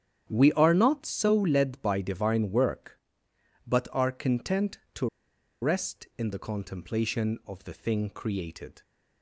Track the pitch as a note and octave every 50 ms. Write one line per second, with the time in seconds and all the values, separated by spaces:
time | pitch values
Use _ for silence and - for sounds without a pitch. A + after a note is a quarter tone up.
0 | _ _ _ _ _ _ A2 A2 C3+ D3 - D#3 D#3 E3 E3+ F3+ G#3+ C4 D#4 -
1 | - - - - - G#3+ G#3+ G#3+ G3+ F3+ C#3 C#3 C#3 C3+ B2 _ - G#2 G2 G2
2 | F#2+ F#2+ F#2 F#2 G#2+ A2 A2+ A2+ A2 F#2+ F#2+ A#2 C3 G#2 C#2 - _ - - _
3 | _ _ _ _ _ _ _ _ _ _ _ _ _ A#2 A#2+ B2 - - - C3+
4 | B2+ B2+ B2+ _ - C3 B2 A#2+ - - F#3 G3 G3+ G3 - _ _ _ _ -
5 | - A#2 _ _ _ _ _ _ _ _ _ _ A#2 C#3+ F3 F#3+ - - - _
6 | - _ _ - A#2 G#2+ G2 F#2+ - - G#2+ G2+ G2 - G2+ F2+ - - - A2
7 | A2+ - - A#2 A2 A2 A2+ - _ - G2 - - F2+ D#2+ - _ A#2 A2 G#2+
8 | G#2+ G2+ _ - - A2+ G2+ F#2+ E2+ E2 - - - C#2+ - - _ _ _ _
9 | _ _ _ _